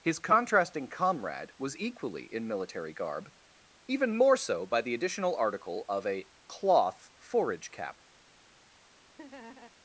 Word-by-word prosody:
His 165 Hz, -1 st, 0 dB
contrasting 195 Hz, -, +4 dB
comrade 185 Hz, +3 st, -2 dB
was 135 Hz, +2 st, -6 dB
equally 230 Hz, +2 st, -7 dB
in 115 Hz, 0 st, -5 dB
military 90 Hz, -6 st, -6 dB
garb -, -, -7 dB, 0.6 s
even 260 Hz, -4 st, +1 dB
more 260 Hz, +3 st, +8 dB
so, 270 Hz, -, -2 dB
by 115 Hz, -1 st, +2 dB
the 120 Hz, -, -4 dB
additional 180 Hz, +7 st, 0 dB
article 445 Hz, +2 st, -2 dB
of -, -, -2 dB
a -, -, -3 dB, 0.2 s
cloth -, -, +2 dB
forage 450 Hz, -1 st, -2 dB
cap. -, -, -10 dB
185 Hz, 120 wpm, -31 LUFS, -, 0.6 s, more